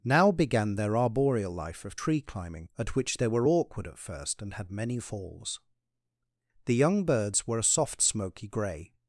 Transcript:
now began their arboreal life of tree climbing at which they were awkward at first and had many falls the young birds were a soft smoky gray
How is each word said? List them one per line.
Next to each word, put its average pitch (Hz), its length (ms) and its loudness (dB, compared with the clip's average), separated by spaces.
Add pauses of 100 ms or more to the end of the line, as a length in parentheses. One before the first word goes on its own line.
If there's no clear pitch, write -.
now 156 280 6
began 113 440 2
their 107 220 0
arboreal 120 540 2
life 85 340 -8
of 101 100 -12
tree 156 280 0
climbing 85 480 -10 (100)
at 117 160 -4
which 131 220 0
they 123 100 0
were 117 220 4
awkward 156 400 2
at 71 100 -14
first - 460 -8
and 101 100 -10
had 95 180 -10
many 117 300 -4
falls - 600 -10 (1040)
the 123 100 4
young 175 300 4
birds 107 420 0
were 113 120 -2
a - 140 2
soft - 280 0
smoky 101 480 -2
gray 90 460 -6 (140)